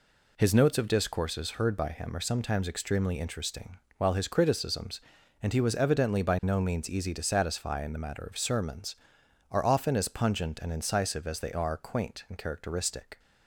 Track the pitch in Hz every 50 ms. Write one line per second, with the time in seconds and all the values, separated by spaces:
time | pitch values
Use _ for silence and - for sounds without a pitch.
0 | _ _ _ _ _ _ _ - 110 98 98 117 135 151 - - 113 101 110 104
1 | - - - - 82 80 - - 82 - - - 110 117 104 95 78 76 80 -
2 | - 82 82 85 - - 120 123 117 - 110 98 92 87 - - - - 98 98
3 | 95 92 87 71 85 87 - 80 80 - - - - - 92 - _ _ _ _
4 | 95 95 92 98 95 - - - 175 160 117 - - - - - - - - -
5 | - - - _ _ _ _ _ - 104 110 127 123 117 110 - 135 139 147 143
6 | 131 110 101 101 92 90 92 92 - 92 98 95 92 90 87 82 78 - - 95
7 | 90 92 85 - 78 - 104 98 95 82 - - - 78 73 71 73 76 78 78
8 | 80 73 73 - - - - - - - 127 113 92 78 67 82 98 - - -
9 | _ _ _ _ _ _ _ _ _ _ - 101 - 110 131 139 - 151 139 107
10 | 92 - _ - 117 110 101 - 87 80 80 - - 85 82 80 - - - 104
11 | 95 - - 78 78 82 80 - - 71 - 85 82 80 80 - - - - 123
12 | 95 - - - - _ 92 - - 85 73 - - - 82 87 - - - 65
13 | - _ - _ _ _ _ _ _